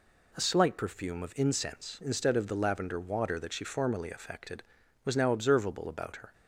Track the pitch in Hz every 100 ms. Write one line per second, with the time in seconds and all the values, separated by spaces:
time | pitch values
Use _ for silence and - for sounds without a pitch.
0 | _ _ _ - - 175 175 - 98 -
1 | 92 85 87 - 139 - - - - -
2 | 139 120 143 120 101 101 104 101 92 87
3 | 90 107 107 85 82 - - - 131 104
4 | 82 - - - - - - _ _ _
5 | - 127 131 113 113 139 101 92 82 78
6 | 87 - - _